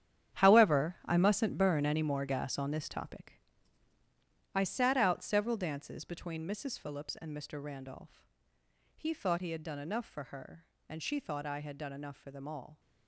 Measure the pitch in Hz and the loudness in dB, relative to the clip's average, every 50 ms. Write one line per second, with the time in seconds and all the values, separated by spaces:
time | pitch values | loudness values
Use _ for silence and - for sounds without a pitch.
0 | _ _ _ _ _ _ _ - - 196 208 233 220 175 151 139 143 170 180 - | _ _ _ _ _ _ _ 6 8 10 10 10 10 8 6 2 2 0 -4 -8
1 | - - 175 175 180 208 202 - - 165 123 170 190 190 170 147 143 147 151 156 | -2 2 4 6 6 6 4 4 0 0 2 2 4 4 4 4 2 2 2 2
2 | 156 151 139 139 139 135 135 131 135 131 - - 139 139 147 156 151 - - - | 2 0 0 0 0 -2 -2 -2 -2 -4 -4 -4 -2 -2 -2 -4 -4 -4 -6 -8
3 | - - - - - - - _ _ _ _ _ _ _ _ _ _ _ _ _ | -8 -8 -12 -14 -16 -20 -20 _ _ _ _ _ _ _ _ _ _ _ _ _
4 | _ _ _ _ _ _ _ _ _ _ _ 196 196 - - - 254 247 277 277 | _ _ _ _ _ _ _ _ _ _ _ -2 -2 0 0 2 2 2 4 4
5 | 220 185 175 - - - - 208 208 233 233 196 180 160 143 139 - - - - | 4 4 2 0 -2 0 0 0 2 2 -2 -2 -2 -2 -4 -6 -8 -10 -10 -10
6 | - - 170 - - 175 165 160 160 170 208 - - 269 - - - 151 143 143 | -8 -8 -10 -8 -6 -6 -4 -4 -4 -4 -6 -6 -6 -8 -8 -6 -8 -8 -6 -6
7 | 147 - - - 165 156 147 147 147 - - 147 139 147 143 135 131 135 135 - | -8 -8 -10 -8 -8 -8 -6 -8 -8 -8 -8 -8 -6 -8 -8 -8 -10 -10 -12 -12
8 | - - - - _ _ _ _ _ _ _ _ _ _ _ _ _ _ _ _ | -14 -18 -20 -20 _ _ _ _ _ _ _ _ _ _ _ _ _ _ _ _
9 | - 311 320 - - 190 170 170 185 170 165 160 156 165 147 143 143 160 202 240 | -6 -6 -6 -2 0 0 0 0 -2 -4 -6 -6 -6 -6 -6 -6 -4 -4 -4 -4
10 | 226 - - 151 139 - - 135 - - 156 165 _ _ _ _ _ - 151 160 | -6 -6 -10 -10 -10 -8 -10 -12 -12 -14 -18 -20 _ _ _ _ _ -12 -10 -8
11 | - - 294 285 - - 147 143 147 147 143 147 147 147 143 139 151 139 139 143 | -6 -4 -4 -4 -4 -4 -6 -4 -4 -4 -6 -6 -6 -8 -8 -8 -8 -8 -6 -8
12 | 143 143 139 - _ 139 135 139 139 143 156 139 - - 151 _ _ _ _ _ | -8 -10 -10 -12 _ -14 -12 -10 -8 -8 -8 -8 -10 -12 -20 _ _ _ _ _
13 | _ | _